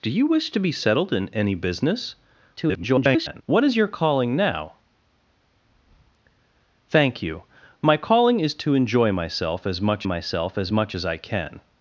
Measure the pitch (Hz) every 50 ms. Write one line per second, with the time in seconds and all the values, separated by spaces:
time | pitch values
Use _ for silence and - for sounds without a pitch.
0 | - 110 131 208 277 311 320 311 311 - - 214 190 175 135 - - 110 110 135
1 | 185 196 131 95 98 - - 110 104 101 98 85 95 110 110 107 123 151 208 254
2 | - - - _ _ _ _ _ _ _ _ - - 156 - - 87 110 131 131
3 | 131 139 131 110 - - - - _ - 147 220 277 285 233 226 214 196 - -
4 | 165 156 143 135 123 120 123 160 208 175 92 78 78 80 - _ _ _ _ _
5 | _ _ _ _ _ _ _ _ _ _ _ _ _ _ _ _ _ _ _ _
6 | _ _ _ _ _ _ _ _ _ _ _ _ _ _ _ _ _ _ - 156
7 | 147 131 120 - - 82 78 78 - _ _ - - - _ _ - 151 151 151
8 | - - 220 240 240 240 247 220 160 147 - - - 151 139 135 127 107 110 123
9 | 117 107 98 90 82 82 - - 90 80 85 - - 101 90 87 101 104 107 104
10 | - - 90 85 - - - 85 82 92 - 107 95 87 107 110 110 104 - 90
11 | 85 87 82 82 - - 117 98 78 71 - - _ _ _ _